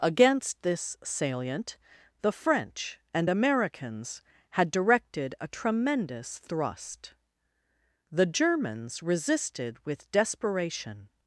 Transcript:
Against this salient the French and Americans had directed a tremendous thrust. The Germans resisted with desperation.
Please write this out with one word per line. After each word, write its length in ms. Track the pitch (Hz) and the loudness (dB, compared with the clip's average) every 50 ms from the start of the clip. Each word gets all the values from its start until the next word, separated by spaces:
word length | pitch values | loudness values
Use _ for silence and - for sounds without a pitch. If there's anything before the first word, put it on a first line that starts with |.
Against 600 | - 165 160 - 247 262 269 269 - - - _ | 2 2 8 8 8 8 8 2 -2 -6 -10 _
this 340 | - 175 175 165 - - - _ - | -2 -2 -2 0 -4 -10 -12 _ -12
salient 720 | - - - 156 135 127 127 127 127 131 170 233 - - _ _ _ - - - _ _ _ | -10 -4 -2 -2 -2 -2 -2 -2 -2 -4 -4 -6 -8 -12 _ _ _ -20 -20 -20 _ _ _
the 100 | - 208 | -2 -2
French 680 | - - - 320 302 220 120 98 _ - - - - _ _ _ - | -2 0 2 2 2 2 0 -4 _ -10 -10 -10 -12 _ _ _ -2
and 160 | 165 170 | 0 2
Americans 960 | 175 185 202 233 277 277 254 220 196 - - 135 117 110 107 117 - - - _ _ _ _ _ _ | 2 2 2 2 4 4 2 0 -2 -4 -8 -10 -8 -8 -8 -10 -10 -14 -16 _ _ _ _ _ _
had 200 | - - 180 160 | 0 2 2 2
directed 600 | - 185 185 214 240 240 _ _ - 151 135 131 - _ | 2 2 4 4 4 4 _ _ -6 -4 -4 -4 -6 _
a 80 | - | -10
tremendous 880 | - - - - 226 220 226 240 277 294 262 190 131 127 117 120 - - | -10 -10 -4 -2 0 0 2 2 2 0 0 -2 -4 -6 -8 -10 -12 -14
thrust. 760 | - - - 175 160 147 117 92 - - - - _ - - _ _ _ _ _ _ _ _ _ _ _ _ _ _ _ _ _ _ _ _ | -16 -8 -4 -2 0 0 -2 -2 -6 -14 -16 -16 _ -18 -20 _ _ _ _ _ _ _ _ _ _ _ _ _ _ _ _ _ _ _ _
The 140 | 156 160 185 | 2 2 2
Germans 760 | 175 160 - 311 339 339 320 233 123 107 113 117 117 - - | 2 4 2 2 4 2 2 0 -4 -4 -6 -8 -10 -10 -6
resisted 840 | 165 170 175 170 147 - 311 302 - - _ - 123 117 117 - _ | -2 0 0 0 2 0 0 0 0 -6 _ -6 -8 -8 -8 -8 _
with 260 | 151 147 - - _ | -8 -8 -8 -8 _
desperation. 960 | - 202 220 - - _ - 208 196 185 175 170 - - - 117 104 101 101 - _ _ _ | 2 2 2 2 -2 _ -4 -2 0 -2 -2 -4 -6 -8 -10 -12 -12 -14 -16 -20 _ _ _